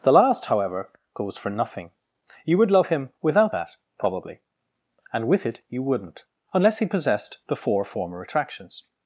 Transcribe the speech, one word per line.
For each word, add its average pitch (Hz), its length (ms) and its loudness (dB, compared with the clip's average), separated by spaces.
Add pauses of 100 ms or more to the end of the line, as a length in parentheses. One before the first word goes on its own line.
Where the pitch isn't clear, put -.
The 131 80 6
last, 220 340 4
however, 98 440 -2 (240)
goes 101 240 -6
for - 120 -6
nothing: 101 420 -6 (540)
you 165 120 2
would 208 140 4
love 190 160 4
him 139 240 -2 (100)
without 202 320 2
that, 87 280 -6 (200)
probably; 92 440 -4 (720)
and 113 160 -4
with 170 180 0
it 113 240 -4
you 123 120 -6
wouldn't, 117 440 -4 (280)
unless 202 260 2
he 226 60 2
possessed - 600 -2
the 143 80 -2
four 101 280 -2
former 90 380 -8
attractions." - 600 -6 (240)